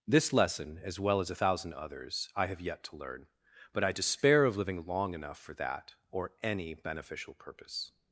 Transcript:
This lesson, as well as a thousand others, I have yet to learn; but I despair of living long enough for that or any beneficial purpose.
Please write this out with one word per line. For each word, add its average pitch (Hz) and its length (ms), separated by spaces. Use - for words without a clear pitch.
This 151 260
lesson, 85 500
as 92 160
well 101 200
as 90 100
a 90 60
thousand 87 400
others, 69 600
I 95 120
have 90 140
yet 87 240
to - 100
learn; 67 320
but 101 100
I 95 80
despair 143 540
of 113 120
living 92 300
long 92 280
enough 76 260
for 76 140
that 69 400
or 87 300
any 92 340
beneficial 78 580
purpose. - 580